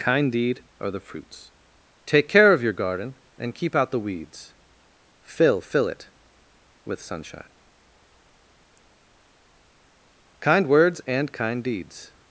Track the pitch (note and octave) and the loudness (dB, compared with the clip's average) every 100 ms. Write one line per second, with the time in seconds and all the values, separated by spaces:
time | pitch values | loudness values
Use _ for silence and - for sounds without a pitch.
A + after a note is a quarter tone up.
0 | - C3+ C#3+ A#2 A#2+ B2 _ _ G#2 F#2+ | 0 0 0 0 -2 -4 _ _ -8 -8
1 | - D#2 - - - _ _ _ _ _ | -12 -16 -16 -20 -20 _ _ _ _ _
2 | - D3+ D3 G3+ G#3 D#3+ A#2+ F#2+ F#2+ F#2 | 0 2 4 6 8 6 2 -2 -4 -4
3 | A#2 C3 _ - A#2+ - E3+ D3+ C3 B2 | -8 -12 _ -10 -10 -6 -2 -2 0 -2
4 | G#2 F2 D2+ - - _ _ _ _ _ | -4 -8 -10 -18 -20 _ _ _ _ _
5 | _ _ - - D#3+ G2 - D3+ G2+ - | _ _ -20 2 4 4 -2 -2 -2 -6
6 | - _ _ _ _ _ _ _ - G2 | -18 _ _ _ _ _ _ _ -12 -12
7 | - F2 D#2 - - _ _ _ _ _ | -10 -12 -12 -18 -20 _ _ _ _ _
8 | _ _ _ _ _ _ _ _ _ _ | _ _ _ _ _ _ _ _ _ _
9 | _ _ _ _ _ _ _ _ _ _ | _ _ _ _ _ _ _ _ _ _
10 | _ _ _ _ D3 F3 D3+ D3 F3 E3+ | _ _ _ _ 2 2 4 4 4 2
11 | - B2+ D3 - A2+ A#2+ A#2+ G#2 D#2+ - | -4 -4 -4 -4 -4 -4 -4 -6 -10 -18
12 | - _ _ | -20 _ _